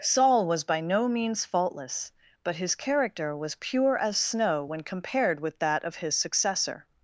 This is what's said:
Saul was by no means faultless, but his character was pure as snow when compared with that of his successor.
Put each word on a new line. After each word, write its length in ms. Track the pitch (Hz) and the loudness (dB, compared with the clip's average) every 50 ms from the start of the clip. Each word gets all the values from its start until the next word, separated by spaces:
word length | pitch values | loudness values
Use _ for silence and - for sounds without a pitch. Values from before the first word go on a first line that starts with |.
| - | 0
Saul 440 | - - 262 262 262 254 233 196 | 2 2 4 6 6 6 4 4
was 160 | 165 170 160 156 | 2 0 0 0
by 180 | - 160 160 | 0 -2 0
no 260 | 160 170 185 214 240 | 0 0 2 2 2
means 380 | 247 240 233 226 226 220 214 - | 2 0 0 0 0 -2 -4 -4
faultless, 640 | - - 180 180 180 - 147 135 127 - - - - _ _ _ _ _ _ _ | 0 0 2 2 2 -2 -6 -8 -8 -8 -8 -8 -10 _ _ _ _ _ _ _
but 120 | 175 165 | -4 -4
his 180 | 160 185 175 - | -2 -2 -4 -4
character 640 | - - 262 285 294 262 208 _ - 156 151 147 | -4 -2 0 2 2 2 0 _ -4 -4 -4 -4
was 160 | 147 151 156 - _ | -4 -6 -6 -8 _
pure 400 | - - - 254 262 269 262 - | -8 -2 2 4 4 4 4 2
as 180 | 214 214 202 | 0 0 0
snow 480 | - - - - 226 226 190 156 147 143 | 0 -2 0 0 0 2 2 2 0 -2
when 200 | 143 156 160 156 | -4 -8 -8 -8
compared 580 | - 190 185 175 - - 262 254 190 160 147 | -6 -8 -8 -6 -2 0 2 2 2 0 0
with 180 | 151 160 - _ | -4 -6 -4 _
that 240 | 160 156 151 - - | 0 2 2 0 -2
of 120 | 170 - | -4 -6
his 200 | - 175 156 - | -4 -4 -2 -2
successor. 720 | - - - - - - 202 190 - - - - - - _ _ _ | -2 -2 0 0 0 0 0 0 0 -2 -4 -6 -10 -16 _ _ _